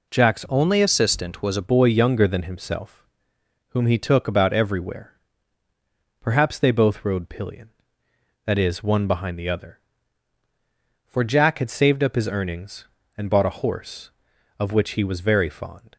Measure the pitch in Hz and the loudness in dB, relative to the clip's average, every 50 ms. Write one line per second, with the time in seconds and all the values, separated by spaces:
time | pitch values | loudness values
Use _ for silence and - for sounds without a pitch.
0 | _ _ - 127 123 113 110 - - - 131 135 151 175 202 202 202 196 - - | _ _ 2 4 4 4 2 0 -8 -4 0 0 0 2 2 2 2 2 2 0
1 | 113 104 - - 92 87 - - - 101 95 101 92 - 127 127 127 123 110 110 | 0 0 0 -4 -6 -10 -8 -6 -6 -4 -4 -4 -2 2 2 4 4 4 4 4
2 | 117 127 131 110 104 95 95 90 85 92 92 90 - - - - 98 - _ _ | 2 2 4 4 2 2 2 -2 -4 -6 -10 -12 -8 -8 -8 -8 -8 -12 _ _
3 | _ _ _ _ _ _ _ _ _ _ _ _ _ _ _ 127 120 117 117 110 | _ _ _ _ _ _ _ _ _ _ _ _ _ _ _ 0 2 2 2 0
4 | - - 143 127 - - 98 101 95 95 104 107 113 101 101 90 87 95 - - | 2 2 2 2 2 0 2 2 2 2 2 0 0 0 -2 -6 -6 -8 -10 -12
5 | - - _ _ _ _ _ _ _ _ _ _ _ _ _ _ _ _ _ _ | -16 -20 _ _ _ _ _ _ _ _ _ _ _ _ _ _ _ _ _ _
6 | _ _ _ _ - 117 113 143 151 151 - - - 131 117 113 110 107 107 - | _ _ _ _ -6 -2 2 2 2 0 0 0 0 2 4 4 4 2 2 0
7 | - 104 95 92 87 _ - - 101 92 95 - - 113 _ _ _ _ _ _ | -4 -4 -4 -4 -6 _ -10 -10 -10 -10 -12 -16 -20 _ _ _ _ _ _ _
8 | _ _ _ _ _ _ _ _ _ - 104 98 95 90 85 - - 104 107 104 | _ _ _ _ _ _ _ _ _ -2 0 0 0 0 -2 -2 -2 0 0 0
9 | 101 95 92 85 95 92 87 85 85 87 90 85 - 80 - _ _ _ _ _ | 0 -2 -2 -4 -4 -8 -8 -6 -4 -6 -6 -6 -8 -18 -20 _ _ _ _ _
10 | _ _ _ _ _ _ _ _ _ _ _ _ _ _ _ _ _ _ _ _ | _ _ _ _ _ _ _ _ _ _ _ _ _ _ _ _ _ _ _ _
11 | _ _ _ 127 123 110 127 147 147 160 - - 135 117 - - 143 139 143 135 | _ _ _ -2 -2 2 4 4 4 4 2 -2 -8 -8 0 2 2 2 4 2
12 | 139 135 - 123 107 104 98 101 95 90 85 85 95 101 - - - _ _ _ | -2 -2 0 -2 -2 -2 -4 -4 -4 -4 -6 -8 -10 -14 -18 -20 -20 _ _ _
13 | _ _ _ - 107 98 104 101 95 95 - - - 117 92 113 - - - - | _ _ _ -10 -4 2 2 2 2 2 -2 -4 -4 -4 -4 -6 -10 -16 -18 -20
14 | - - _ _ _ _ _ _ _ _ _ _ 107 98 104 110 101 - - 113 | -20 -20 _ _ _ _ _ _ _ _ _ _ -6 0 0 0 0 0 -2 -2
15 | 101 90 95 87 90 110 107 101 90 76 - - - 82 82 - _ - _ | -2 -2 -4 -2 0 2 2 2 2 0 -4 -12 -14 -14 -14 -20 _ -20 _